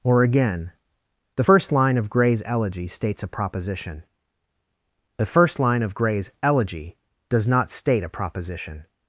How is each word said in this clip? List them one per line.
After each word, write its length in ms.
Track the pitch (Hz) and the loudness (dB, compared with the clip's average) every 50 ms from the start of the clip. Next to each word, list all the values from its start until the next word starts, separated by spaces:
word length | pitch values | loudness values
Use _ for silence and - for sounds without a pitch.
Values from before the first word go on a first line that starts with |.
| _ | _
Or 200 | 123 123 120 123 | 2 4 4 4
again, 480 | 120 120 139 131 110 90 85 82 87 _ _ _ _ _ _ _ _ _ _ _ _ _ - | 4 4 2 2 2 -2 -4 -8 -10 _ _ _ _ _ _ _ _ _ _ _ _ _ 0
The 40 | |
first 320 | 120 - 190 190 - - 151 | 4 6 6 4 4 2 2
line 240 | 139 131 135 127 | 2 2 4 2
of 120 | 120 107 104 | 0 -2 0
Gray's 340 | - 123 120 123 120 110 - | 2 2 4 4 2 0 -2
Elegy 420 | 107 120 117 110 98 90 92 90 | -4 -4 -2 -2 -4 -4 -6 -8
states 340 | 87 - - - 107 101 - | -8 -6 -4 -4 -4 -4 -6
a 60 | - | -8
proposition. 760 | - - - 104 95 - 98 87 101 95 - - 92 78 78 - _ _ _ _ _ _ _ _ _ _ _ _ _ _ _ _ _ _ _ _ _ _ | -10 -6 -6 -6 -4 -4 -6 -6 -4 -6 -6 -8 -12 -12 -14 -16 _ _ _ _ _ _ _ _ _ _ _ _ _ _ _ _ _ _ _ _ _ _
"The 80 | - 110 | -4 -4
first 340 | - - 170 175 160 - - | 2 4 4 4 4 2 0
line 240 | 135 120 120 120 113 | 0 2 2 0 -2
of 100 | 101 98 | -4 -2
Gray's 380 | - 117 110 107 101 95 - _ _ | -2 -2 0 0 -2 -4 -6 _ _
Elegy" 560 | - 143 147 135 107 92 90 80 76 87 - _ _ _ _ _ _ _ | 0 2 2 2 0 -2 -6 -10 -12 -14 -16 _ _ _ _ _ _ _
does 160 | 123 113 104 | 0 0 2
not 260 | 117 127 127 110 - | 2 2 0 0 -2
state 340 | - - - 143 127 110 87 | -6 -4 0 0 0 0 0
a 40 | 82 | -4
proposition. 760 | - - 101 87 _ 98 85 87 87 82 - - 78 76 78 _ _ _ _ | -8 -8 -8 -6 _ -6 -6 -6 -8 -10 -10 -12 -14 -14 -16 _ _ _ _